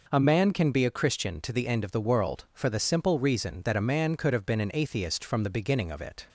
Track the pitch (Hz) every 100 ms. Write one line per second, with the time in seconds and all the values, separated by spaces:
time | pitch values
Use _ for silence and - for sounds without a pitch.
0 | _ 139 135 160 196 180 156 131 123 -
1 | 143 - 98 82 - 117 117 117 98 113
2 | 107 123 87 65 - - 123 107 - 165
3 | 190 156 139 117 98 90 87 110 110 147
4 | 160 160 151 123 98 113 101 151 147 113
5 | 85 - - 117 101 110 104 135 87 73
6 | 73 - -